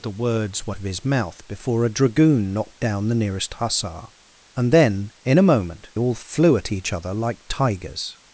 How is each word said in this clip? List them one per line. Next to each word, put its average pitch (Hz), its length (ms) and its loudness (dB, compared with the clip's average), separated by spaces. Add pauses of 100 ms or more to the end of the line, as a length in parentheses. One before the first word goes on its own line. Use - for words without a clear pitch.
The 117 80 -8
words 110 560 -2
were 101 100 -6
of 104 80 -10
his 95 220 -8
mouth 123 420 -2
before 117 380 -2
a 113 80 -2
dragoon 131 600 4
knocked - 260 -6
down 104 280 -2
the 117 80 0
nearest 101 400 -4
hussar, 104 540 -6 (460)
and 123 180 2
then, 104 400 4 (120)
in 135 140 4
a 196 40 6
moment, 101 540 2
all 120 180 0
flew 151 420 2
at - 160 -4
each 92 200 -6
other 90 200 -6
like 113 260 -4 (100)
tigers. 92 720 -4 (140)